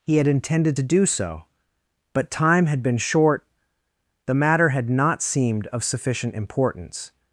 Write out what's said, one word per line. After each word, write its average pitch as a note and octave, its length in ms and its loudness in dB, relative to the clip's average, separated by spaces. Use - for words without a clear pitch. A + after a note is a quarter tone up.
He D#3 140 2
had D3 100 4
intended D3+ 500 0
to C#3 80 -2
do F3 240 2
so, D#2+ 380 -6
but - 180 -2
time E3 360 2
had C#3+ 160 -2
been A#2+ 140 0
short, D#3 500 2
the B2+ 80 0
matter D#3 360 4
had B2+ 180 -2
not C#3 340 0
seemed A2+ 460 -2
of A#2+ 160 -6
sufficient A#2+ 500 -4
importance.... G#2 760 -6